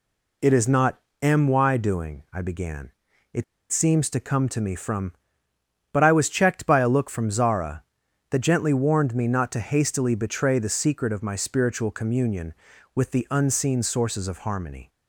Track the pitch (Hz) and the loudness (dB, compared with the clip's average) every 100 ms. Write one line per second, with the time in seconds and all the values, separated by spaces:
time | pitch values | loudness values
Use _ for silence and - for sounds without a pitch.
0 | _ _ _ _ 139 131 110 135 127 - | _ _ _ _ 4 4 4 2 2 -2
1 | _ _ 143 151 143 131 135 131 107 90 | _ _ 2 4 4 4 2 2 0 -2
2 | 80 71 - 90 90 87 85 73 64 _ | -4 -10 -10 -8 -6 -6 -6 -8 -12 _
3 | _ _ _ 135 - _ _ - 165 160 | _ _ _ -8 -8 _ _ 0 2 2
4 | 139 127 - 139 131 - 104 90 - 104 | 0 -4 -2 -2 0 -2 -4 -4 -4 -4
5 | 95 _ _ _ _ _ _ _ _ 143 | -4 _ _ _ _ _ _ _ _ 4
6 | 156 160 135 - 190 - - 143 123 135 | 6 4 2 2 0 0 2 4 4 2
7 | 135 - 113 104 120 104 78 73 _ _ | -2 -4 -4 0 0 0 -4 -10 _ _
8 | _ _ _ 135 139 170 156 135 139 156 | _ _ _ -2 2 2 2 0 2 2
9 | 143 120 117 127 123 120 - 147 139 - | 2 0 0 0 -2 -4 -2 0 0 0
10 | 123 110 110 - 135 131 107 - 156 139 | -2 0 -4 -2 0 0 0 -2 -2 -2
11 | 120 104 104 98 - 131 123 - 110 - | -4 -4 -4 -6 -4 0 0 0 -4 -4
12 | 110 123 120 95 82 - _ - _ - | -2 0 0 -2 -6 -12 _ -20 _ -4
13 | 127 131 - 139 139 - 143 127 113 123 | -2 -2 -2 0 0 0 0 -2 -2 -2
14 | 117 107 95 90 110 98 82 67 62 _ | -2 -2 -6 -6 -6 -6 -8 -12 -18 _